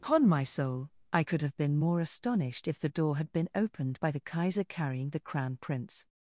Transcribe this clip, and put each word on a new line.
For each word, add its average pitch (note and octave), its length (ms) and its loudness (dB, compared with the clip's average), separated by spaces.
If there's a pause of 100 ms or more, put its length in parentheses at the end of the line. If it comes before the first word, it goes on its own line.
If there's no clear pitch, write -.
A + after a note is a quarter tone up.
'Pon D4+ 260 6
my D3+ 160 6
soul, C3+ 460 -2 (240)
I E3 100 4
could D3+ 200 0
have C#3+ 140 -2
been D3 200 2
more E3+ 220 2
astonished E3 680 -2
if D#3 120 -4
the D#3 100 -2
door D3+ 280 0
had D#3 140 -4
been E3+ 220 0
opened D#3 460 -2
by D#3+ 100 0
the D3 100 -4
Kaiser F3+ 440 -2
carrying C#3 480 -4
the - 80 -4
Crown C3 420 -4
Prince. B2 460 -6 (180)